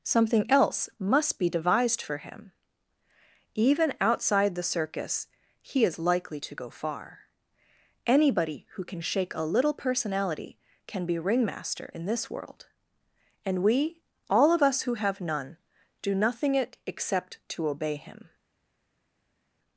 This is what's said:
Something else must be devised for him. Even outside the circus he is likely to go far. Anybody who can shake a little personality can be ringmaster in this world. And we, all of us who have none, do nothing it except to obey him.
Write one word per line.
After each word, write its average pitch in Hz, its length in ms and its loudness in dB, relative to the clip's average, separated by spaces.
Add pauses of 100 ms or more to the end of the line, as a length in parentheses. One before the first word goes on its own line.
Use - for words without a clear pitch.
Something 226 460 2
else 262 400 2 (100)
must 247 380 0
be 175 120 0
devised 185 520 0
for 147 160 -6
him. - 340 -14 (1000)
Even 277 480 2
outside 202 540 2
the 175 80 -4
circus - 640 -4 (340)
he - 220 0
is 170 160 0
likely 175 400 0
to - 160 -10
go 123 140 -10
far. - 500 -8 (880)
Anybody 220 680 4
who 190 100 -8
can 175 180 -8
shake 185 340 -2
a 160 80 -2
little 247 320 2
personality 196 840 -2 (300)
can 180 180 -4
be 170 140 0
ringmaster 196 760 -2
in 165 120 -8
this 233 260 -4
world. - 360 -10 (760)
And 185 160 0
we, 262 400 2 (280)
all 277 240 6
of 320 80 2
us 269 200 2
who 240 120 -2
have 202 260 -2
none, 151 380 -6 (440)
do 202 140 0
nothing 240 400 0
it - 300 -2
except - 540 -4 (100)
to 160 180 -2
obey 147 300 -4
him. - 320 -18 (1500)